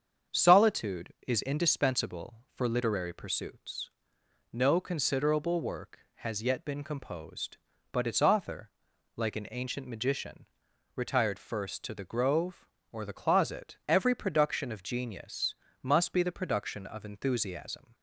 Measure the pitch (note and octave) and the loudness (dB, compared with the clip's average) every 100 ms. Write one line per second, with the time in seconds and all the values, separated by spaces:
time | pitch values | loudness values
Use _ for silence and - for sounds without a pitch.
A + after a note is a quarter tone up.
0 | _ _ _ - - F#3+ G#3+ - A2 F2+ | _ _ _ 2 8 10 8 2 -4 -4
1 | - - - A#2 - D3+ E3 - C3+ B2+ | -8 -12 -2 -2 0 0 2 2 2 2
2 | G2+ F2+ E2+ - _ - A#2+ A#2 A#2+ G2+ | -4 -6 -8 -12 _ -2 0 2 2 0
3 | F2 - G2 - E2 - - - - _ | -2 -8 -6 -6 -6 -10 -12 -10 -12 _
4 | _ _ _ _ _ A#2+ C3 E3+ - E3 | _ _ _ _ _ 0 2 2 0 -2
5 | - C3+ D3 D3+ D#3 F3 B2 E2 G2 - | 0 2 2 2 0 0 -2 -4 -10 -18
6 | _ _ A#2 G#2 A#2 C3 - C#3+ C#3+ D3 | _ _ -6 -2 0 0 -2 -6 -4 -6
7 | - F2 E2 F#2 - - _ _ _ B2 | -6 -8 -8 -10 -12 -12 _ _ _ -2
8 | A#2+ - D#3 G#3 - E2 A2 _ _ _ | 0 4 4 4 0 -10 -10 _ _ _
9 | _ - A2 A2 G2+ B2 B2+ - B2+ A2+ | _ -4 -2 -2 -6 -6 -6 -6 -8 -2
10 | B2+ C#3 - - - _ _ _ _ - | 0 0 -6 -12 -20 _ _ _ _ -6
11 | B2 C3+ A2 G2+ - A2 G2 - - G#2 | 0 2 2 -2 -4 -4 -4 -6 -8 -8
12 | F#2+ A#2 C3 D3+ F3+ - _ _ _ A2 | -4 0 2 2 0 -8 _ _ _ -8
13 | G#2 - - F#3 D#3+ C#2+ - - - F3 | -8 -2 4 4 2 -4 -10 -12 0 2
14 | B3 B3 F#3+ D3+ D3 - C3 G#2+ - B2 | 2 0 0 2 2 0 -4 -6 -4 -4
15 | B2 F#2 - - - - _ _ B2+ D3+ | -4 -8 -10 -6 -6 -6 _ _ 2 2
16 | - F3+ F3 - E3 A2 - G#2 G2 G#2+ | 4 0 0 -2 -2 0 -2 -8 -10 -10
17 | G#2 G2+ C3+ B2 G2 E2+ - - - _ | -10 -4 0 0 -2 -6 -10 -14 -14 _